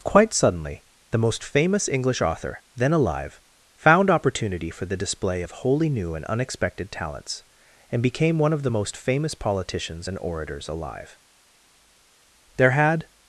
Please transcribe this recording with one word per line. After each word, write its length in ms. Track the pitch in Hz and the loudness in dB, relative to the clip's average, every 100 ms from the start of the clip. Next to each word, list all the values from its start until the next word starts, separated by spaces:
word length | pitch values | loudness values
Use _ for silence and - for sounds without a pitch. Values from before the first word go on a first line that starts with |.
Quite 300 | - 196 220 | 6 4 6
suddenly 500 | - 123 87 76 73 _ _ _ | 4 2 2 -8 -12 _ _ _
the 80 | 117 | 0
most 240 | 113 - | 0 -2
famous 440 | - 143 175 202 - | -2 0 2 0 0
English 340 | 131 127 123 | 0 0 2
author 420 | 82 - 67 - _ | 0 0 -6 -10 _
then 160 | - 131 | -2 2
alive 480 | 165 107 69 71 - _ _ _ | 4 2 0 -8 -14 _ _ _
found 340 | _ 156 170 196 | _ 6 6 6
opportunity 640 | 160 139 - 107 90 80 | 4 2 -2 -4 -4 -6
for 140 | - | -6
the 120 | 90 92 | -6 -4
display 460 | 98 - 98 90 | -6 -4 -2 -2
of 100 | 85 | -6
wholly 380 | - 127 143 160 | -4 0 2 2
new 260 | 127 85 | 0 -2
and 80 | 80 | -6
unexpected 680 | - 113 127 - 90 - 92 | -4 -4 -4 -2 -4 -4 -10
talents, 520 | - 80 71 - - _ _ _ _ _ | -6 -8 -8 -12 -12 _ _ _ _ _
and 120 | 120 | 0
became 340 | 123 - 160 165 | 0 2 0 2
one 160 | 151 | 2
of 100 | 156 | 0
the 80 | 135 | 0
most 280 | 110 101 - | -2 -2 -4
famous 380 | - 135 151 | -2 -2 -2
politicians 760 | - 110 98 92 90 - 82 87 | -4 -2 -2 -4 -6 -8 -10 -8
and 100 | 92 | -6
orators 480 | 87 80 76 71 73 | -6 -6 -6 -10 -8
alive. 500 | 80 73 50 50 - _ _ _ _ _ _ _ _ _ _ _ _ _ - | -8 -8 -10 -16 -20 _ _ _ _ _ _ _ _ _ _ _ _ _ 2
There 140 | 127 | 4
had 360 | 135 151 165 - _ | 6 2 2 -4 _